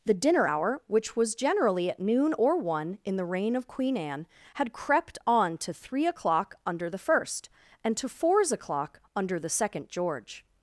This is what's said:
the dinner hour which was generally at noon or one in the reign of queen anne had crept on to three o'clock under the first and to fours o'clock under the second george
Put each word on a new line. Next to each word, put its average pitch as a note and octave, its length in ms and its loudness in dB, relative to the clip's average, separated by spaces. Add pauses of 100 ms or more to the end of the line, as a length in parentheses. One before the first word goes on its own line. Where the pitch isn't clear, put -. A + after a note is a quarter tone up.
the A3 100 4
dinner C4 320 4
hour D#3+ 420 0
which A3 300 0
was A3+ 180 0
generally A#3 560 2
at - 80 -8
noon B3 380 2
or D4 220 4
one E3 480 -2
in F#3+ 100 -2
the F#3 80 -2
reign F#3+ 320 -2
of B3+ 100 -4
queen C4 300 -2
anne D3+ 300 -6 (280)
had C4 180 -2
crept - 540 -2
on G#3 320 2
to - 140 -8
three C#4 340 -4
o'clock F#3 500 0 (100)
under E3+ 240 -4
the F#3 80 -6
first - 500 0 (360)
and A3+ 140 0
to C4 100 -6
fours F4+ 440 2
o'clock D3+ 480 -4 (160)
under F#3+ 220 -2
the D#3 120 -6
second G3 400 -4
george D#3 540 -6 (180)